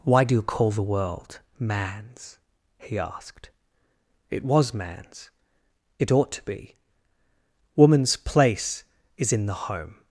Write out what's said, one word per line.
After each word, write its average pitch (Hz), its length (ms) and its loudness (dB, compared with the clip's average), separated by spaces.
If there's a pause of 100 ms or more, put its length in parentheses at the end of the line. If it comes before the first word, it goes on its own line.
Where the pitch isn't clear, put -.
"Why 127 200 4
do 123 100 2
you 113 80 2
call 110 300 0
the 107 100 -4
world 98 580 -6 (200)
"man's?" 104 800 -8 (400)
he - 180 -8
asked. - 540 -10 (800)
"It - 120 -6
was 135 300 2
man's; 87 560 -12 (720)
it 131 120 0
ought 135 200 2
to - 120 -12
be. - 320 -12 (1000)
Woman's 147 420 6
place - 680 0 (340)
is 127 140 -2
in 107 140 -2
the 101 80 -4
home. 90 440 -10 (120)